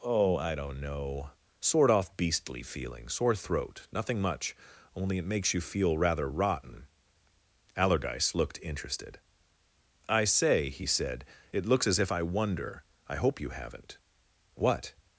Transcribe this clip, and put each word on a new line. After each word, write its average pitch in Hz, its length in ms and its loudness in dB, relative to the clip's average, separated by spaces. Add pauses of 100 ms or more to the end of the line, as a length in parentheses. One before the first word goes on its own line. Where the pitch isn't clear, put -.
"Oh, 104 320 4
I 78 200 -2
don't 69 260 -6
know. 71 500 -4 (280)
Sort 147 320 6
off 101 260 2
beastly 80 460 -2
feeling. 60 440 -8
Sore 120 280 2
throat. - 560 -4
Nothing 110 300 -2
much. 85 340 -2 (400)
Only 95 220 0
it 85 80 -2
makes 98 280 0
you 90 80 0
feel 87 360 2
rather 80 320 2
rotten." 69 580 -2 (880)
Allardyce 71 580 2
looked 82 280 0
interested. - 580 -8 (880)
"I 110 160 2
say," 104 460 4
he 73 160 -8
said, 65 400 -2 (280)
"it 95 120 -2
looks 123 220 4
as 95 120 4
if 95 140 2
I 85 100 0
wonder. 87 600 -2 (220)
I 71 100 -6
hope 120 240 0
you 65 100 -6
haven't." - 480 -12 (560)
"What?" - 400 0 (240)